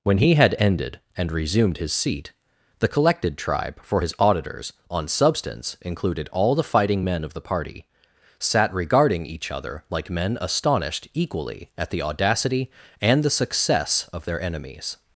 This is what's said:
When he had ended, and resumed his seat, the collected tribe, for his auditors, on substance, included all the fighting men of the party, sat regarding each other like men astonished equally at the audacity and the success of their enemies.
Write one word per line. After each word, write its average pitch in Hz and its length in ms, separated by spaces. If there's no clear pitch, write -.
When 98 140
he 151 160
had 127 240
ended, 80 420
and 85 160
resumed 80 460
his 82 160
seat, - 400
the - 80
collected 147 500
tribe, - 460
for 98 180
his 80 180
auditors, 87 540
on 82 160
substance, - 760
included 85 500
all 107 220
the 151 140
fighting 104 360
men 90 220
of 76 80
the 85 80
party, 80 460
sat 107 360
regarding 92 520
each 80 240
other 69 400
like 80 200
men 90 320
astonished - 720
equally 71 640
at 90 140
the 85 100
audacity 110 680
and 127 240
the 151 60
success - 840
of 80 140
their 85 160
enemies. 76 560